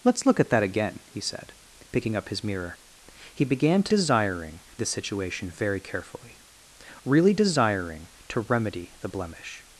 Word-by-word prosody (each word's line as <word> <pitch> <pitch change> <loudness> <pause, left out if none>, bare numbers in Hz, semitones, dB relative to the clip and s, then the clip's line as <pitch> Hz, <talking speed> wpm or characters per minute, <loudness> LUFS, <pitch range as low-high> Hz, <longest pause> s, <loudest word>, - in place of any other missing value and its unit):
"Let's 250 0 +4
look 260 -3 +6
at - - +4
that 110 - +5
again," 105 0 -2
he - - -9
said, - - -6 0.4
picking 110 -1 -1
up 100 -2 -4
his 105 -2 -4
mirror. 90 -4 -6 0.6
He - - +2
began 150 +8 +3
to 205 - 0
desiring 105 - +2 0.2
the - - -4
situation 95 -1 -4
very 100 +3 -3
carefully, - - -11 0.6
really 165 +10 +6
desiring 105 - +2 0.2
to 120 - -1
remedy 105 -6 -2
the 110 - -7
blemish. 95 -4 -10
105 Hz, 155 wpm, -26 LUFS, 95-145 Hz, 0.6 s, look